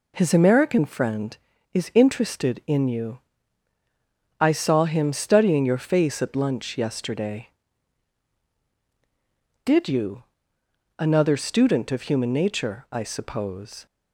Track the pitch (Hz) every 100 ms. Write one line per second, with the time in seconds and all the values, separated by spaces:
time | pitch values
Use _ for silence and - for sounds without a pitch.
0 | _ - 175 170 180 240 302 233 147 -
1 | 120 107 107 - _ _ _ 185 - 220
2 | 262 - 226 - 135 120 - 143 135 117
3 | 113 120 _ _ _ _ _ _ _ _
4 | _ _ _ _ 156 151 - 156 160 160
5 | 147 143 - 208 214 151 131 127 - 180
6 | 156 - 127 135 139 123 - - 110 -
7 | - 110 107 104 - _ _ _ _ _
8 | _ _ _ _ _ _ _ _ _ _
9 | _ _ _ _ _ _ - 320 339 131
10 | 101 113 _ _ _ _ _ _ _ -
11 | 160 156 151 143 - 226 254 147 - 127
12 | - 139 123 131 196 - 113 101 - 123
13 | 104 - - 117 101 92 104 - - _
14 | _